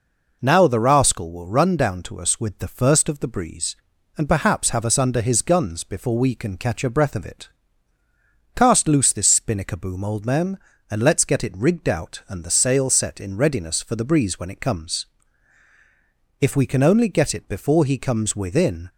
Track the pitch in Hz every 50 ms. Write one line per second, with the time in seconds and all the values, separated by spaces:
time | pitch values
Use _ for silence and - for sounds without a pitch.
0 | _ _ _ _ _ _ _ _ 120 127 160 190 185 143 120 113 113 127 147 143
1 | 127 - - - 87 82 85 85 87 87 104 135 165 190 180 147 139 101 92 90
2 | 87 - 98 87 87 - - - 117 107 - _ 98 - - - 123 131 156 147
3 | - - 151 143 - 131 - 101 87 - - 80 - - - _ _ _ _ _
4 | _ _ _ - 151 139 175 143 - 214 165 - - - - 117 107 117 - -
5 | 131 127 120 120 104 123 120 - - - 175 185 139 90 82 82 - _ 101 92
6 | - 127 117 117 131 135 117 _ - 107 95 - - 120 110 - - 127 113 151
7 | 151 139 - 107 80 - - _ - _ _ _ _ _ _ _ _ _ _ _
8 | _ _ _ _ _ _ _ _ _ _ _ - 247 254 214 - - 160 151 139
9 | 127 - - 107 98 - - - _ - 110 98 90 - 107 82 - 95 92 92
10 | 98 104 107 107 101 117 131 156 175 190 190 - _ _ _ _ _ _ 107 107
11 | 113 147 170 - - - 147 - - 104 85 92 110 160 180 165 _ 139 101 80
12 | 87 - - - _ - 101 87 80 87 - - - 127 127 139 135 131 - -
13 | 120 90 - - 104 98 98 101 131 160 139 107 82 80 80 - - - 117 107
14 | 113 131 170 160 117 95 - - 87 90 - _ - 135 107 82 78 85 - -
15 | - _ _ _ _ _ _ _ _ _ _ _ _ _ _ _ _ _ _ _
16 | _ _ _ _ _ _ _ _ 143 127 - 143 131 - - 131 135 156 202 226
17 | 240 196 - 170 143 - - 87 _ _ 101 95 - - 147 170 151 127 139 120
18 | - - 117 110 110 101 - 104 98 90 90 151 185 135 87 82 87 92 _